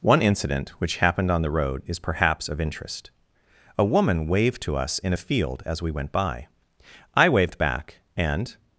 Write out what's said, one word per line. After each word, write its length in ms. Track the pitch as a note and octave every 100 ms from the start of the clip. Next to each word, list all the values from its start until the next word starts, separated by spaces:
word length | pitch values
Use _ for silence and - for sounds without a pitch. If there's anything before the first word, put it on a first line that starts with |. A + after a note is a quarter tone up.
One 220 | A2 B2+
incident 460 | G#2+ G2+ D2+ C#2 C#2 -
which 180 | E2+ -
happened 320 | F2 F2 F2+
on 140 | E2+
the 80 | D#2
road 320 | D#2 C#2 C2
is 140 | - E2+
perhaps 500 | - D#2+ E2 D#2 -
of 100 | D2+
interest. 520 | D#2 - - - - _ _ _ _ _ _ -
A 80 |
woman 420 | G2+ E3 F3 E2+ D#2
waved 340 | F#2+ A#2 -
to 120 | -
us 220 | C#2 C2+ -
in 140 | F#2+
a 40 | F#2
field 460 | - C3+ C2 C2 -
as 160 | E2
we 100 | E2
went 220 | D2 C#2+
by. 340 | F#2 F#2+ A#1+ - _ _ _ - - _
I 140 | - F3
waved 300 | A#2+ F2 -
back, 420 | D2+ B1+ - - _ -
and 400 | D#2+ D2 - - _